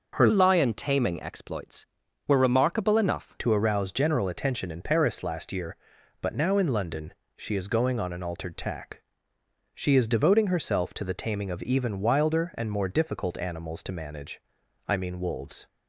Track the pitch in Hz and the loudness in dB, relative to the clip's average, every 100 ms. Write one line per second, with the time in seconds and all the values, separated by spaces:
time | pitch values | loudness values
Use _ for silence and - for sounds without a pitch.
0 | _ - 120 208 185 185 131 110 - 139 | _ 4 6 8 6 6 4 0 0 2
1 | 110 85 85 - - 78 - - - _ | 2 -2 -6 -10 -8 -8 -6 -12 -12 _
2 | _ _ - 139 127 127 151 - 202 214 | _ _ 0 4 6 4 4 2 2 2
3 | 196 76 - _ 120 107 107 104 98 - | 2 -2 -6 _ 2 2 2 0 -2 0
4 | 156 143 95 87 135 127 90 82 - 165 | 0 2 0 -2 -2 -2 -6 -6 0 2
5 | 139 - 90 82 - 95 82 - _ _ | 2 0 -6 -6 -6 -6 -6 -10 _ _
6 | _ _ 87 117 170 202 175 113 90 78 | _ _ -4 -2 0 2 2 0 -2 -6
7 | 78 - _ _ - 101 95 113 127 123 | -8 -14 _ _ -4 -4 0 0 2 0
8 | 92 90 90 87 90 - 107 71 - - | -2 -4 -6 -6 -8 -6 -6 -6 -10 -18
9 | _ _ _ _ _ _ _ - - 135 | _ _ _ _ _ _ _ -4 2 4
10 | 110 113 151 208 208 180 - 95 87 - | 4 2 4 4 2 -2 0 0 0 -4
11 | 92 90 117 101 98 90 - 131 123 98 | -4 -4 -2 -4 -4 -4 0 0 0 0
12 | 107 139 156 160 170 - 113 104 95 151 | 0 2 2 0 -2 -4 -4 0 0 0
13 | 160 104 92 - 90 82 82 82 - 87 | -2 -2 -4 -2 -4 -4 -6 -6 -6 -6
14 | 76 73 71 - _ _ _ _ - 98 | -6 -8 -10 -14 _ _ _ _ -4 -2
15 | 92 90 90 69 69 - - _ | -2 -4 -4 -4 -8 -12 -16 _